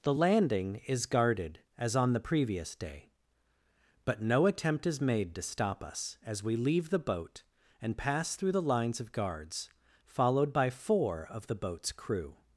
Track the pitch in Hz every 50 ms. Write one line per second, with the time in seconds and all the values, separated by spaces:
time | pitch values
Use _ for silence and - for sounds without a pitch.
0 | - 147 139 143 165 180 208 226 202 135 110 95 92 95 98 113 - - 131 123
1 | 123 - - 123 117 120 113 95 87 78 80 - _ _ _ - 120 117 107 131
2 | 127 127 123 117 - - 165 156 135 113 98 87 82 - - _ 92 80 71 71
3 | - _ _ _ _ _ _ _ _ _ _ _ _ _ _ _ _ _ _ _
4 | _ - 120 107 110 113 117 135 170 202 196 - - 160 151 147 - 170 156 135
5 | 143 131 117 110 98 85 82 - 85 - - - 113 101 95 - - 73 - -
6 | - - - _ _ 110 110 98 101 110 113 113 120 139 160 175 165 160 196 180
7 | - - 98 85 82 - _ - _ _ _ _ _ _ _ _ 110 113 110 -
8 | - 139 143 151 165 - - - 196 190 185 196 170 143 123 120 117 117 117 -
9 | 120 110 - 120 104 92 82 78 78 80 - - - - _ _ _ _ _ _
10 | _ _ - - 127 123 131 139 147 143 135 151 131 127 127 - - - 220 196
11 | 147 101 85 80 - - - 113 - - 117 101 - 92 85 82 - - - -
12 | - - 113 92 78 69 78 _ _ _ _